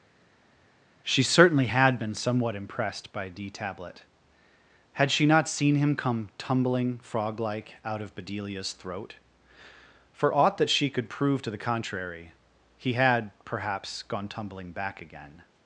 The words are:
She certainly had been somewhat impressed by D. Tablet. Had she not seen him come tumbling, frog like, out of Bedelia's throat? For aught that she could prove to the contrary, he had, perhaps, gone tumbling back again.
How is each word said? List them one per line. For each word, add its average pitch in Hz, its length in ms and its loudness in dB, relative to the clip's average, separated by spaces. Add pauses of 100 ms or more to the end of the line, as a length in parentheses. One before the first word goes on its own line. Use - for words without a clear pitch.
(1080)
She - 140 2
certainly 147 460 6
had 127 340 4
been 107 140 -4
somewhat 120 420 0
impressed 98 560 -6
by 95 160 -8
D. 98 220 -10
Tablet. 92 540 -10 (920)
Had 139 180 2
she 151 140 2
not 156 240 6
seen 147 260 2
him 147 220 2
come 113 420 -4
tumbling, 123 600 0
frog 110 400 -4
like, 107 340 -6 (100)
out 107 200 -6
of 98 100 -12
Bedelia's 98 600 -8
throat? 92 420 -12 (1000)
For - 180 4
aught 151 260 4
that 147 120 2
she 139 220 2
could 117 180 -4
prove 139 320 0
to 120 80 -6
the 104 80 -6
contrary, 92 760 -6 (440)
he 123 160 -2
had, 120 380 4 (120)
perhaps, 101 600 -6
gone 101 240 -6
tumbling 95 460 -10
back 98 280 -8
again. 76 400 -18 (240)